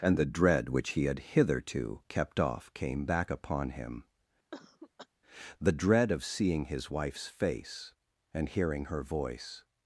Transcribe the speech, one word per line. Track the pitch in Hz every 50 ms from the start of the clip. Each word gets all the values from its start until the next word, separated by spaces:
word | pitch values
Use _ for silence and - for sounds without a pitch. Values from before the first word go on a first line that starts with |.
| 92
And | 95 92
the | - 78
dread | 69 82 85 87 90 82 67 60 60
which | 64 65 - -
he | - 80 71
had | 69 69 67
hitherto | - - - 156 139 85 67 64 - - - 69 58 53 53 - _
kept | _ - - 73 - _ -
off | 85 67 58 - - - _
came | - 80 71 64 71 71
back | - 85 85 87 -
upon | 78 - - - 80 71 71 64
him, | 64 69 60 57 60 58 - _ _ _ _ _ _ _ _ _ - - - _ _ _ 320 _ _ - - _ _ _ _ _ - - - - - _
the | 78 92 82
dread | 71 87 95 110 117 123 107
of | 90 71 -
seeing | - - - 104 92 82 78 71
his | - 78 65 64
wife's | - 69 76 76 71 67 - -
face | - - _ 104 87 67 55 - - - - - - _ _ _ _ _ _ _ _ -
and | 80 78
hearing | - - 101 90 80 73 73 71
her | - 80 76 67
voice. | 67 80 78 69 62 60 60 - - - - _ _ _ _ _